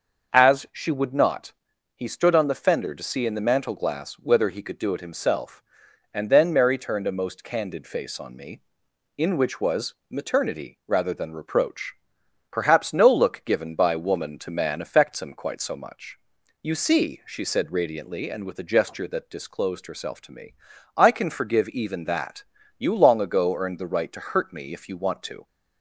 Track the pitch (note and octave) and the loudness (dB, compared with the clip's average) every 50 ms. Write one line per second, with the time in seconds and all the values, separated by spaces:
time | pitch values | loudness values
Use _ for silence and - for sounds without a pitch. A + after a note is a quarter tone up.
0 | _ _ _ _ _ _ - B2+ B2+ C3 C#3 C#3 - _ _ - - E3 D3 C3 | _ _ _ _ _ _ 6 8 8 8 6 4 -2 _ _ -8 -4 -4 -2 -2
1 | C3+ B2+ C3 C#3+ C3 F#2 C2+ - - - _ _ _ _ _ _ _ _ _ _ | -2 -2 2 2 2 2 2 -4 -12 -18 _ _ _ _ _ _ _ _ _ _
2 | B2 A2+ - _ - F3 E3 D#3+ D3+ C#3+ C3+ - - F#3+ E3+ C3+ F#2+ D#2+ D2 D2 | -8 -8 -4 _ 2 4 4 4 2 2 -2 0 2 2 2 2 -2 -6 -8 -8
3 | - - - C3+ A#2+ A2+ G#2+ G#2+ G#2 A#2 B2+ C#3 C3 B2+ G#2 - F2+ D#2+ D2 C#2 | -10 -8 -4 -2 -2 -2 -2 -2 0 0 0 0 0 -4 -6 -2 -4 -4 -4 -4
4 | C#2+ - - _ _ - A#2+ A2 A2 G2 F2 G2+ G2 - F2+ _ A2 G2+ F#2 E2+ | -10 -14 -18 _ _ 2 4 4 4 0 -2 -6 -10 -10 -8 _ -4 -4 -4 -4
5 | F2 E2+ E2+ - - C3+ G2 C#2 A#1+ - - _ _ _ _ _ _ _ _ _ | -6 -12 -14 -4 -2 -2 -2 -2 -4 -12 -16 _ _ _ _ _ _ _ _ _
6 | _ _ - G#2+ G#2+ G#2 C3+ D3 D#3+ F3 D#3+ C3+ B2 B2+ C3 B2+ - - A2 G#2 | _ _ -6 -6 0 6 6 6 6 6 4 4 4 4 2 -2 -4 -4 -4 -2
7 | G2 G2 F#2+ F#2+ F#2+ F#2 - - - - - A2+ G#2+ F#2+ E2+ D#2+ C#2+ - - E2+ | -2 -4 -2 -2 -4 -4 -6 -12 -12 -6 -6 -4 -4 -4 -8 -10 -12 -8 -8 -8
8 | C#2+ C2+ - - D2 B1+ B1 C2 C#2 D2+ F2+ - _ _ _ _ _ _ _ _ | -8 -8 -10 -12 -12 -14 -14 -14 -14 -14 -14 -16 _ _ _ _ _ _ _ _
9 | _ _ _ - D3+ F#3+ F#3+ C#3+ C3 B2 - - G#2 F2 E2 G2+ A#2 - _ _ | _ _ _ -2 -2 0 2 2 0 0 0 -2 0 0 0 0 -4 -6 _ _
10 | _ _ - C#3 - - - C#4 B3+ A#2+ E2+ D2+ C#2+ C2 _ _ _ - G#2 F#2 | _ _ -10 -10 -4 0 0 2 2 0 -4 -6 -10 -12 _ _ _ 0 0 0
11 | F2+ F2+ E2+ - E2+ D#2+ D#2+ D#2 - - - A#2 E2+ - - - - - - _ | 2 0 -4 -4 -6 -8 -8 -12 -12 0 2 2 2 2 -4 -12 -14 -14 -14 _
12 | _ _ _ _ _ _ _ _ _ _ - A2+ G#2+ D3 D#3+ D#3+ - - - D#3+ | _ _ _ _ _ _ _ _ _ _ -6 -2 4 4 4 4 4 -2 2 6
13 | G#3 B3+ B3+ D#3+ A2+ F#2+ - - _ - G#2 D#2 D#2+ D#2+ D#2+ E2+ F#2 F2 E2+ E2 | 6 6 6 6 4 2 2 -6 _ -2 -2 -2 -2 -8 0 2 2 2 2 0
14 | E2 F#2+ F#2+ F2 D#2 D2+ D2 C#2+ - - E2+ E2+ E2 D2+ D2+ D#2+ E2+ - - D#3 | 0 0 0 0 -2 -8 -10 -12 -12 -6 -4 -2 -2 -2 -4 -6 -8 2 4 4
15 | C#3+ - - - - C#2+ C#2 - - D#2+ - - - - D#2 C#2+ C2 - - _ | 4 4 -2 -12 -12 -12 -14 -8 -8 -8 -6 -6 -8 -8 -8 -10 -10 -16 -16 _
16 | - - - _ _ _ _ _ _ _ _ _ - D#3 D#3+ - - - D#4+ D4+ | -20 -20 -20 _ _ _ _ _ _ _ _ _ -6 -6 -4 -4 0 2 2 2
17 | F3+ D#2+ - - _ - - - G2 - - G#2 F2 D2+ E2+ F2+ F2 D#2 D#2 D#2 | 2 0 -4 -12 _ -14 -8 -8 -6 -2 -2 -2 -2 0 -2 -2 -2 -2 -6 -10
18 | C#2 - G2 G2+ G#2+ - - A2 G2 F#2+ - - F2+ E2+ G#2+ A2+ G2+ - - - | -10 -10 -8 -8 -8 -8 -8 -8 -8 -10 -10 -10 -6 4 4 4 4 4 -4 -10
19 | F#2 E2 F2 E2 - _ - E2 - - - - G2+ F#2+ F2+ F2 - - E2 - | -8 -6 -6 -8 -8 _ -12 -12 -12 -12 -6 -4 -4 -2 -4 -6 -10 -14 -14 -10
20 | - D#2 - - - - C2+ A#1 - - _ _ _ - - - _ _ _ - | -8 -10 -10 -10 -16 -20 -18 -18 -18 -18 _ _ _ -20 -20 -20 _ _ _ 6
21 | F3 A3+ A#3+ - G#3 D#3+ - - A#2+ G#2 A2+ A2 G2+ G2 - B2+ A2+ F#2+ G2 F2 | 6 6 6 2 -4 -4 -2 -4 -2 2 2 2 2 2 -4 -6 -6 -6 -6 -6
22 | D#2+ E2 E2+ E2 C2 - - - - _ _ _ _ _ _ _ A2+ D#3+ A3 G#3+ | -4 -4 -4 -4 -4 -8 -12 -18 -20 _ _ _ _ _ _ _ -4 -2 4 8
23 | E3 C3+ A#2 A2 G#2 F2+ G2+ F#2+ F2+ F2+ F2+ D#2 F#2+ F#2 F2+ E2 F#2 E2+ F2+ F2 | 8 8 8 6 0 0 2 2 2 2 0 -2 -4 -4 -4 -6 -6 -2 -2 -2
24 | E2 - - - - - - F#3+ - _ F2+ D#2 C#2 C#2 E2 - - - F#2+ F2 | -2 -4 -10 -14 -14 -2 -2 -2 -2 _ -10 -12 -10 -10 -12 -12 -10 -12 -10 -4
25 | F#2 F#2+ F2 - - - - - - _ _ _ _ _ _ _ | -4 -4 -4 -4 -10 -14 -14 -14 -16 _ _ _ _ _ _ _